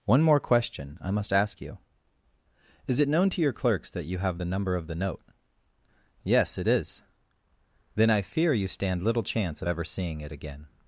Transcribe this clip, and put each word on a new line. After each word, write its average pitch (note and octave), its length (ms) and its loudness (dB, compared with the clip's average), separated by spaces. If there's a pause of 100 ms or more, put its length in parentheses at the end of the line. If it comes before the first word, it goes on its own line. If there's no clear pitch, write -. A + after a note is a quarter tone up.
One B2 160 6
more D#3 180 6
question D#2 600 0
I F#2+ 100 -2
must G2+ 200 0
ask G2+ 300 2
you. D#2 160 -10 (1080)
Is B2+ 120 2
it C#3+ 80 4
known E3+ 240 2
to F3+ 100 -4
your C#3+ 120 2
clerks - 380 0
that F2 140 -6
you F2+ 120 -4
have F2 220 0
the F2 80 -2
number F#2 300 0
of E2+ 120 -4
the D#2+ 80 -6
note?" F2+ 260 -4 (1000)
"Yes, G#2+ 340 2
it F2+ 100 -2
is." A2 360 -2 (920)
"Then A2+ 140 4
I G#2+ 120 2
fear D#3+ 320 0
you G2 140 0
stand F#2 360 -2
little A2+ 200 0
chance F#2 380 -4
of F2 80 -2
ever E2 200 -2
seeing E2 360 -4
it D2+ 120 -8
again. D2 340 -10 (220)